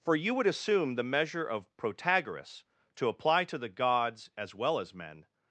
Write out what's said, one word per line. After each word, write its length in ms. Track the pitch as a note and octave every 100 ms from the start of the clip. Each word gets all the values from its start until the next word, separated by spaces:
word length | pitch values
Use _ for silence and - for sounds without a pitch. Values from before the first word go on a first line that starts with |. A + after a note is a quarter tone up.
for 140 | -
you 180 | D#3 F#3+
would 140 | B3+ G3+
assume 480 | - - G3+ D3
the 80 | B2
measure 420 | B2 C#3+ D#3 E3+
of 320 | D#3+ G#2+ F#2+ -
Protagoras 840 | A2+ G2+ F3 F#3 C3 D#2 C#2 - _ _ _
to 120 | - B2
apply 360 | G2+ D#3 E3+
to 120 | F3+ D3+
the 120 | A#2+
gods 600 | F#2 B2+ B2 A#2 A2 -
as 200 | - G2+
well 240 | G2 C3 D#3
as 160 | A2+
men 320 | F#2 D#2+ D2+ D#2+ _ _